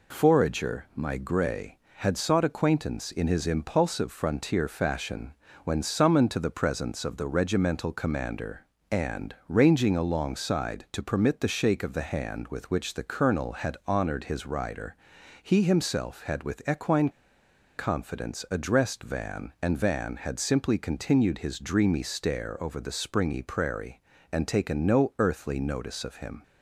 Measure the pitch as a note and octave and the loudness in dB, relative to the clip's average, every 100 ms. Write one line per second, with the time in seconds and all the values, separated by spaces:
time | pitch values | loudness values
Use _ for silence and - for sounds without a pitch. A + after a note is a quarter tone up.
0 | _ - D3+ D#3+ E2 - B1+ C2 - - | _ 4 6 6 4 0 -4 -6 -10 -6
1 | D2+ C2+ C2+ F2+ D#2 G1+ G1+ _ _ - | -4 -4 -2 0 0 -2 -10 _ _ -2
2 | G2 F2 - D#3+ D#3+ - D#3 D3+ - A#1 | 0 0 2 4 4 2 2 4 0 -6
3 | - - E2+ F2 D#2 D#2+ - - E3+ - | -6 -2 2 2 2 -2 0 2 2 0
4 | C#2+ - D#2+ D2 - G2 D2 - E2 C2+ | -6 -2 -2 -2 -2 0 0 -2 -2 -2
5 | - A1+ A#1+ - - - - D#2+ - - | -6 -8 -10 -16 -20 -10 -2 -2 -2 2
6 | D#3+ D#3+ A#2+ F#2+ D#2+ - E2 C2 B1 - | 4 6 4 2 -4 -2 -2 -2 -6 -4
7 | D2 A#1+ C#2+ D#2 F#2 G#2 F2+ E2 E2+ - | -6 -4 -2 0 2 2 2 0 -4 -4
8 | E2 D2 B1 A1 A1 - _ _ _ G2+ | -2 -2 -4 -6 -10 -12 _ _ _ -2
9 | C#2 G#1 G#1 - - F2+ D3+ D3+ A#2+ F2 | -2 -6 -10 -14 0 6 6 6 4 2
10 | E2+ E2+ C#2+ C2 - F2 A#1 G#1 - - | 2 0 -2 -4 -4 -2 -2 -8 -8 -10
11 | - G2 A#2 - G#2+ - A#2+ F#2+ - D2 | -2 2 2 2 -4 0 2 0 -2 -6
12 | D2 D#2+ A1+ A1 A#1 B1+ - F2+ - - | -4 -4 -4 -8 -8 -10 -2 -2 -2 -8
13 | - - C3+ F2+ A#1+ - - C#2+ - G2 | -8 0 2 2 -2 -4 -6 -4 -2 0
14 | F2+ C#2 - D2 C#2+ C#2+ A#1 G#1+ G#1+ - | 2 -2 -4 -6 -4 -4 -4 -8 -12 -14
15 | _ - - - - F#3+ F3+ F3+ - E2 | _ -20 -20 -20 2 4 6 2 2 -2
16 | B1 - - D2 C#2+ - - D3+ - D#3 | -4 -8 -6 -4 -4 -6 -4 -4 2 4
17 | D3 _ _ _ _ _ _ - - D2+ | 2 _ _ _ _ _ _ -6 -2 -2
18 | - A#1+ A#1+ - - F#2 E2+ B2+ B2+ - | -4 -8 -8 -8 -4 -4 2 2 2 -4
19 | A1+ C2 G#1+ G1+ G#1 _ F2 D2+ G#2 C#2+ | -8 -6 -6 -10 -12 _ 0 2 2 0
20 | A1+ B1 D2+ C2 - C#3 - G#2+ - D2 | -4 -6 -6 -6 0 2 2 0 0 -4
21 | - C#3 G#2 D2+ D2+ - D2 G2+ G2+ D#2 | 2 4 4 2 -6 -6 0 4 4 2
22 | B1 - E2 B1+ A1+ - D#2+ D2 B1+ - | -2 -4 -2 -2 -6 -6 -6 -6 -8 -8
23 | - G#2+ F2 C2 - - D#2 A1 A1 - | -2 0 2 -2 -4 -2 -2 -2 -8 -16
24 | _ _ _ E2 D#2 G#2+ F#2 D2 E2+ B2 | _ _ _ -2 2 0 0 0 4 4
25 | C#3 - G2+ - - C#2 C#2+ C2+ A#1+ - | 2 2 0 0 -4 -2 -2 -4 -6 -8
26 | - - B1+ - _ _ | -10 -10 -12 -12 _ _